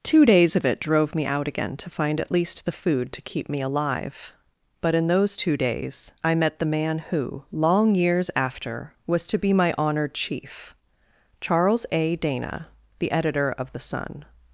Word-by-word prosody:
Two 310 -2 +8
days 175 - +7
of 185 - +2
it - - +1
drove 155 -1 +2
me 155 -3 -1
out 140 +1 -1
again 140 -1 -4
to 175 - -10
find 150 -2 -1
at - - -4
least 175 0 0
the 175 - -1
food 140 -8 -2
to - - -5
keep - - -6
me 145 -1 -3
alive; 135 0 -3 0.5
but 165 -1 +2
in 165 0 +2
those 195 +4 +2
two 165 -5 +1
days 120 - -3
I 165 0 +3
met 160 -1 +1
the 165 - -2
man 155 +1 0
who, 150 -4 -4
long 190 +8 +4
years 175 -1 +2
after, 130 +1 -4
was 170 0 0
to 215 - +2
be 200 -1 +1
my 180 -3 +4
honored 150 -1 -1
chief, - - -6 0.7
Charles 195 +8 +2
A. 160 +1 +1
Dana, 155 -6 -4 0.3
the - - -2
editor 145 -4 +1
of 130 +1 -7
the - - -8
Sun. - - -6
160 Hz, 185 wpm, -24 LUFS, 145-175 Hz, 0.7 s, Two